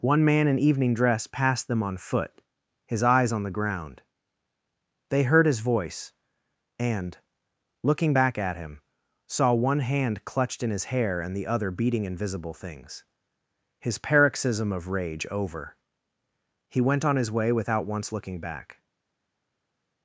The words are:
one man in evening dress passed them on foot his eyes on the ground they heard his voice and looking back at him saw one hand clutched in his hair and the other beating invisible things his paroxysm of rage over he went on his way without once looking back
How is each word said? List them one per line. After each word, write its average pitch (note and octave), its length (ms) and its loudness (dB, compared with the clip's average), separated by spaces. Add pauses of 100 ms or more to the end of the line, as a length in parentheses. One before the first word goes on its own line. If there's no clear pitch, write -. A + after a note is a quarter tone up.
one D3 240 4
man D3+ 220 4
in C#3 100 4
evening C3 380 4
dress A#2 320 2
passed C3 400 -2
them A2+ 160 0
on G2 120 -2
foot - 460 -4 (460)
his A2 160 -2
eyes B2 280 4
on G#2+ 120 -2
the G2+ 80 -4
ground F2+ 500 -4 (1080)
they C#3 120 2
heard D#3 240 6
his C3+ 140 2
voice G#2+ 520 -2 (680)
and G#2 400 -4 (640)
looking D3+ 320 2
back C3 260 2
at F#2 160 -2
him D2+ 240 -12 (480)
saw B2+ 260 2
one C3 280 2
hand B2+ 420 -2
clutched - 400 -4
in A2+ 80 -2
his G2 140 -4
hair G#2+ 360 -2
and F2+ 140 -6
the F#2+ 120 -4
other G#2 240 -2
beating A2 340 -2
invisible F#2 480 -6
things D2+ 500 -14 (760)
his A#2 180 -4
paroxysm B2+ 720 2
of F2+ 160 -4
rage F2+ 400 -4
over E2+ 480 -6 (920)
he - 100 -2
went C3+ 240 2
on C#3+ 140 2
his A#2 140 0
way A2+ 200 0
without A2 340 0
once G#2 280 -6
looking F#2+ 260 -8
back D#2+ 420 -12 (1200)